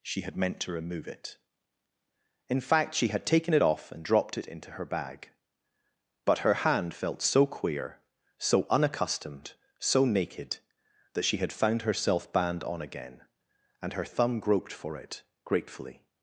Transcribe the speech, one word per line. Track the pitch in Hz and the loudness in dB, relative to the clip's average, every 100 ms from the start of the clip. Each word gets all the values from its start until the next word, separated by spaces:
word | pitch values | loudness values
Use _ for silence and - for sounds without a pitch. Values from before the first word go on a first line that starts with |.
She | - 98 | -6 -6
had | 82 82 | -6 -2
meant | 92 - | -2 -2
to | - | -6
remove | 85 82 85 73 | -4 -4 -6 -8
it. | - - - _ _ _ _ _ _ _ _ _ _ _ | -12 -14 -18 _ _ _ _ _ _ _ _ _ _ _
In | 127 | -2
fact, | - 160 - | 4 2 2
she | - 113 | 0 0
had | 104 | 0
taken | - 160 165 | 2 2 4
it | 156 | 4
off | 85 76 - | 4 2 -4
and | 82 | -12
dropped | 80 107 - - | 2 2 2 -8
it | - | -8
into | 82 - | -12 -12
her | - | -10
bag. | 85 85 67 67 - _ _ _ _ _ _ _ _ _ | -6 -6 -6 -12 -20 _ _ _ _ _ _ _ _ _
But | - 92 | 0 2
her | 110 | 4
hand | 101 156 127 85 | 4 2 2 -2
felt | - 87 - | -4 -4 -2
so | - 135 143 | 2 4 4
queer, | - 87 73 67 - _ _ _ _ | 2 -2 -2 -6 -12 _ _ _ _
so | - 101 - | 2 2 4
unaccustomed, | 131 147 - 90 - 76 71 - - _ _ | 2 2 0 -4 -4 -8 -12 -16 -18 _ _
so | - 131 | 0 2
naked, | 131 101 87 - 71 - _ _ _ _ _ | 4 2 0 -6 -12 -12 _ _ _ _ _
that | - | -4
she | - 95 | -2 -2
had | 90 | -4
found | - 110 113 | 0 2 2
herself | 104 98 - 90 - | 0 0 2 0 2
band | 95 87 87 | 0 0 -2
on | - 85 | -6 -6
again, | 76 71 64 64 - _ _ _ _ _ | -8 -10 -12 -16 -20 _ _ _ _ _
and | 101 | -6
her | 95 | -4
thumb | - - 120 117 | -4 0 2 2
groped | 107 101 - | 2 2 2
for | - 78 73 | -10 -8 -8
it, | - - _ _ | -10 -16 _ _
gratefully. | - 92 - - 65 - _ _ | 0 0 0 -12 -12 -14 _ _